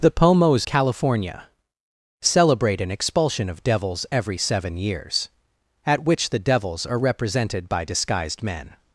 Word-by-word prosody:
The 160 - +7
Pomos 165 - +5
California 120 - -1 0.8
celebrate 125 - +4
an 95 -1 -4
expulsion 115 - 0
of 85 -3 -10
devils 100 -7 -1
every 110 -8 -2
seven 90 0 -2
years, 95 -1 -3 0.6
at 145 0 +2
which 165 0 +2
the - - -2
devils 100 -11 -1
are 120 0 -2
represented 115 -6 -2
by 90 -3 -2
disguised 85 +1 -3
men. 90 -10 -8
110 Hz, 135 wpm, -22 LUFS, 95-135 Hz, 0.8 s, The